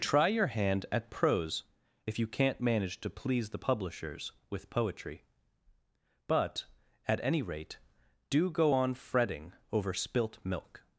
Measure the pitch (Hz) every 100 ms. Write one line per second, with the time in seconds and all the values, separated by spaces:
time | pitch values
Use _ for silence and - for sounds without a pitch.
0 | - 147 170 226 175 107 98 98 - 113
1 | - - 160 104 80 - - _ _ _
2 | - 107 110 - 135 - 123 113 95 -
3 | 104 - - 127 107 - - 120 92 -
4 | 78 73 - _ _ 95 - 120 110 -
5 | - 76 _ _ _ _ _ _ _ _
6 | _ _ - 160 92 - - - _ _
7 | - 113 131 160 98 78 80 - _ _
8 | _ _ _ 143 180 156 156 135 127 123
9 | - 127 117 76 80 - _ 107 95 87
10 | - 123 113 - 95 92 - - _